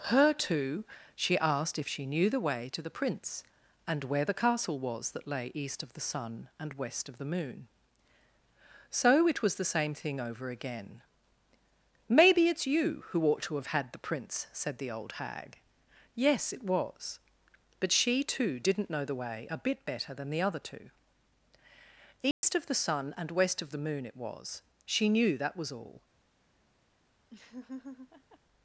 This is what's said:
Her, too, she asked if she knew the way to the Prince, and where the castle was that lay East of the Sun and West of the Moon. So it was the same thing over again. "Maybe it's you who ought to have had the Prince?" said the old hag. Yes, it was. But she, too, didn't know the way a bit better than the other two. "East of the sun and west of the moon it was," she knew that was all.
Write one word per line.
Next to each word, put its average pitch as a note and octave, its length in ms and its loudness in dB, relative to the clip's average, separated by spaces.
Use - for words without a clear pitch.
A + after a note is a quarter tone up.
Her, C#4+ 280 6
too, D#3 500 -2
she - 220 0
asked D#3 400 2
if D3 100 -4
she C#3 200 -6
knew D#3+ 220 2
the B3+ 100 0
way C3 300 -2
to - 120 -8
the D#3 80 -8
Prince, - 540 -4
and D3 180 -2
where C#3+ 220 2
the G3 80 0
castle A3+ 460 0
was A#2+ 320 -4
that - 160 -10
lay C3 260 -4
East C#3+ 300 -6
of A#2+ 100 -14
the D3 80 -10
Sun A#2+ 480 -6
and D3+ 140 -8
West C3+ 340 -6
of B2 100 -14
the C3+ 80 -8
Moon. C#3+ 420 -6
So D4 380 6
it - 160 0
was G#3 120 2
the - 100 -2
same D3+ 280 0
thing C#3+ 260 -4
over A#2+ 300 -4
again. A#2 540 -8
"Maybe E4+ 380 8
it's - 180 0
you C#4 440 0
who E3 160 2
ought D3+ 180 4
to D3+ 140 -4
have C#3+ 100 -6
had C3+ 240 0
the - 100 -14
Prince?" - 500 -6
said - 280 -6
the C3 100 -6
old A2+ 240 -6
hag. - 460 -8
Yes, C4 360 2
it - 120 -10
was. F3+ 560 -2
But F3+ 120 0
she, B3 320 2
too, D#3 360 -2
didn't F#3+ 300 2
know D3 160 0
the C3+ 100 -2
way A#2+ 340 -4
a D#3+ 80 -4
bit C4+ 260 -2
better C3 300 -6
than C#3 160 -6
the D3+ 100 0
other F#3 200 0
two. - 320 -14
"East - 320 0
of E4 140 0
the C4+ 120 0
sun C#3+ 380 0
and E3 120 -6
west F3+ 300 2
of D3+ 100 -8
the D3 140 -4
moon C#3+ 220 -2
it A2 100 -12
was," A2 460 -10
she - 240 2
knew G#3+ 260 6
that C#3 220 -2
was D#3+ 120 -4
all. A#2 300 -12